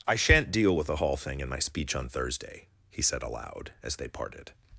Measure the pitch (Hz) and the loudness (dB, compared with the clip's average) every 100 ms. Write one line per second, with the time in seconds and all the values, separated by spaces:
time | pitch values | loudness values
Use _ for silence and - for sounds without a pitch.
0 | - 110 - 156 107 110 101 85 73 78 | 2 2 6 6 6 4 6 4 2 2
1 | 78 67 - 69 65 65 - - 67 69 | 2 0 -4 -6 -6 -4 -4 -4 -4 -4
2 | 62 65 62 - - - - _ _ - | -4 -4 -4 -4 -8 -16 -20 _ _ -2
3 | - - 57 57 - - - - 60 - | -2 0 -6 -8 -10 -12 -14 -10 -8 -6
4 | 60 - 55 - - - _ | -8 -6 -8 -10 -20 -20 _